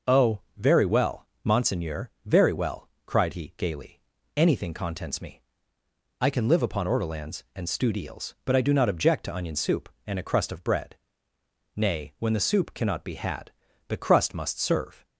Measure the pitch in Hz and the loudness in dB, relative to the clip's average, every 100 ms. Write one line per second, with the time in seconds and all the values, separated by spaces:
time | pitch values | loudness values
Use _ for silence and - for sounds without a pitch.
0 | - 135 120 107 _ - 117 165 95 113 | 4 4 4 0 _ -2 4 4 4 2
1 | 98 - _ _ 98 113 117 90 82 76 | 0 -4 _ _ 2 2 2 -2 -4 -4
2 | 120 _ 104 175 151 82 82 - _ _ | -8 _ 2 4 4 2 -4 -4 _ _
3 | - 113 87 85 78 _ 87 73 60 _ | -2 0 0 -2 -10 _ -4 -4 -10 _
4 | _ _ _ - 175 123 87 80 87 85 | _ _ _ 2 2 2 -2 -4 -6 -6
5 | 82 - 82 - _ _ _ _ _ _ | -8 -8 -10 -14 _ _ _ _ _ _
6 | _ _ 135 131 113 160 117 104 90 120 | _ _ -2 0 2 2 2 -2 -2 -2
7 | 85 78 76 - _ - 85 - 123 - | -2 -6 -8 -12 _ -10 -8 -2 -2 -2
8 | 73 - - _ - 131 127 143 113 85 | -6 -12 -14 _ 0 0 2 4 2 4
9 | 156 143 - 87 85 78 - 98 - _ | 2 2 -4 -6 -4 -4 -2 -2 -4 _
10 | - 101 - 113 - 85 - 92 - - | -6 -6 0 -2 -2 -6 -2 -2 -4 -20
11 | _ _ _ _ _ _ _ - 107 82 | _ _ _ _ _ _ _ -2 0 0
12 | 71 _ 113 110 - 208 - - 110 82 | -6 _ 0 0 2 0 0 -2 -2 -2
13 | - 80 95 76 - _ _ _ _ 107 | -6 -6 -4 -6 -10 _ _ _ _ -6
14 | - 160 - 87 76 - - 143 65 - | 4 4 4 -4 -6 -6 -2 -2 -2 -14
15 | _ | _